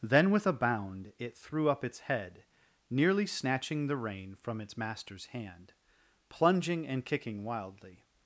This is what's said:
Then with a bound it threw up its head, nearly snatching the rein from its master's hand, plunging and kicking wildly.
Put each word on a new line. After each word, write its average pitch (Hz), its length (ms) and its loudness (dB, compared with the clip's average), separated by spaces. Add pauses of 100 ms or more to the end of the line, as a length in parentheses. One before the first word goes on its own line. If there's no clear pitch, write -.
Then 143 300 4
with 202 160 4
a 185 60 4
bound 107 640 -2
it 117 180 -8
threw 151 320 0
up 139 140 2
its 123 160 -6
head, 98 440 -4 (460)
nearly 185 380 4
snatching 135 580 -2
the 143 120 0
rein 98 360 -6
from 110 260 -6
its 104 160 -12
master's 107 520 -8
hand, 92 460 -12 (540)
plunging 170 600 2
and 131 180 -2
kicking 110 380 -4
wildly. 98 600 -8 (220)